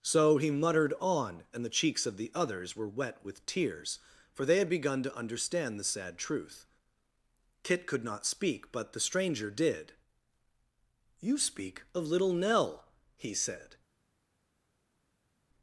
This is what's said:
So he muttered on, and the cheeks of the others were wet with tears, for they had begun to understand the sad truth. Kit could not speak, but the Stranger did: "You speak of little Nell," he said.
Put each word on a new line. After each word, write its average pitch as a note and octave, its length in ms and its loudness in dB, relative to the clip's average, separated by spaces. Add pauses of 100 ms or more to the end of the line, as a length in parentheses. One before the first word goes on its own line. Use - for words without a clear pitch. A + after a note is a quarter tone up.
So D#3 360 6
he D3+ 140 2
muttered D#3 480 2
on, C3 440 0 (100)
and A#2+ 100 -6
the A#2 60 -4
cheeks - 360 2
of G#2 120 -2
the A2 160 -6
others G2+ 420 -2
were A2 120 -4
wet A2+ 360 -6
with - 220 -12
tears, A2+ 540 -2 (340)
for C#3 120 -4
they D#3+ 120 6
had F#3+ 120 2
begun C#3 340 0
to C3+ 120 -4
understand A#2 640 -4
the G2+ 40 -6
sad F#2 340 -4
truth. - 480 -6 (960)
Kit F3+ 220 0
could B2 180 -2
not G#2+ 220 -6
speak, - 460 -2
but A2+ 220 -6
the - 60 -8
Stranger D3+ 520 0
did: A2+ 420 0 (1300)
"You B3 180 0
speak - 460 -4 (100)
of E3+ 140 0
little F3+ 260 4
Nell," F3 580 2 (240)
he G#2 200 -6
said. - 400 -4 (1900)